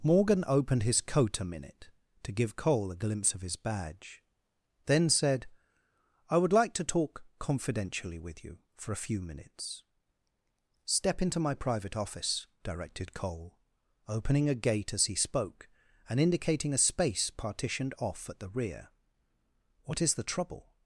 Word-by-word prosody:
Morgan 190 +5 +6
opened 135 -2 +3
his 120 +2 +5
coat 115 - +1
a 95 - -4
minute 80 -6 -13 0.3
to - - -7
give 115 0 -1
Cole 140 - +1
a 90 - -9
glimpse 105 +1 +1
of 95 - -12
his 90 -2 -4
badge; 100 -9 -8 0.6
then 155 +3 +5
said, 135 -3 +5 0.8
"I 165 - +4
would 185 +1 +3
like 225 +1 +6
to 180 - -1
talk 165 -3 -1
confidentially 105 - -3
with 80 0 -14
you - - -15 0.2
for - - -9
a - - -4
few 105 -4 -3
minutes." 80 -6 -10 1.0
"Step 190 -1 +2
into 175 -2 +1
my 150 -3 +1
private 115 -7 -4
office," 105 -3 -2 0.2
directed 95 -1 -9
Cole, 85 -3 -9 0.5
opening 140 +7 +1
a 140 - +2
gate 110 -4 -1
as 105 - +5
he 110 - -4
spoke, 85 - -1 0.4
and 115 +4 0
indicating 160 -3 +2
a 130 - +7
space - - +2
partitioned 130 0 -4
off - - -5
at - - -13
the 100 - -11
rear. 115 +2 -6 0.9
"What - - -4
is - - +5
the - - -6
trouble?" - - -5
120 Hz, 155 wpm, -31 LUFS, 100-150 Hz, 1.0 s, a